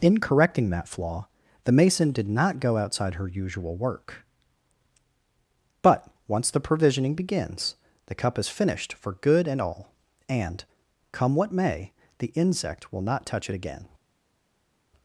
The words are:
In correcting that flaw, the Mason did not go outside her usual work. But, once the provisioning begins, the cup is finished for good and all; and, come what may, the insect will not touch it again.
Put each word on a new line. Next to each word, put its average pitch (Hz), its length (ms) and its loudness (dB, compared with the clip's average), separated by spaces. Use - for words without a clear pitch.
In 196 180 6
correcting 139 520 4
that 85 160 -4
flaw, 85 400 -8
the 120 60 4
Mason 160 400 6
did 110 160 -2
not 131 320 0
go 120 160 0
outside 101 400 -2
her 95 120 -6
usual 90 480 -6
work. - 500 -8
But, - 240 6
once 107 220 0
the 147 100 0
provisioning 139 540 2
begins, 156 640 -6
the - 80 -8
cup - 240 -2
is - 100 -4
finished - 440 -4
for - 200 -10
good 160 340 2
and 135 140 -4
all; 90 320 -6
and, 92 380 -4
come 131 240 0
what 190 160 0
may, 123 420 -4
the 120 160 -6
insect 160 580 -2
will 95 120 -6
not 123 240 -4
touch - 200 -6
it - 80 -6
again. 90 360 -10